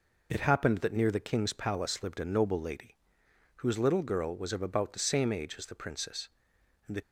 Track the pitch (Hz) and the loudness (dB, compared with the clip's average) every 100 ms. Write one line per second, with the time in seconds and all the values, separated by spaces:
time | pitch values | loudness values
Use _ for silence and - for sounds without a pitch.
0 | _ _ _ 120 - 143 127 101 - 107 | _ _ _ 0 2 4 4 2 0 2
1 | 110 101 - 120 104 - 110 95 87 - | 2 2 0 0 0 -2 -2 -2 -2 -4
2 | 98 - 87 104 104 90 80 71 - _ | -6 -4 0 2 4 2 -2 -8 -12 _
3 | _ _ _ _ _ - 123 110 127 185 | _ _ _ _ _ -4 -2 2 2 2
4 | 143 95 82 90 92 98 92 104 101 - | 0 -2 -2 -4 -4 -4 -2 0 -2 -2
5 | - 143 123 98 76 - - - - 73 | 0 2 2 0 -6 -10 -12 -10 -10 -8
6 | - - - _ _ _ _ _ - 101 | -8 -8 -12 _ _ _ _ _ -8 -8
7 | - | -6